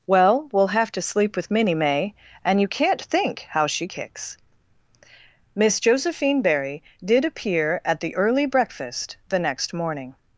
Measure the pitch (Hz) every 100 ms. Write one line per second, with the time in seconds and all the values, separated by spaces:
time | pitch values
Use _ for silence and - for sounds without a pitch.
0 | - 185 185 254 302 196 196 214 226 196
1 | - 208 208 190 - 151 220 160 151 143
2 | 196 - - - 175 196 202 - 330 269
3 | - 339 381 - - 156 151 - 175 -
4 | 107 - - - _ _ _ _ _ _
5 | _ - - _ _ 196 214 - 226 269
6 | 339 320 277 277 190 147 139 147 _ _
7 | 180 240 311 - 220 170 151 175 - 165
8 | 165 175 208 262 285 262 233 - 127 -
9 | - - _ 185 165 131 - 170 165 147
10 | 127 135 _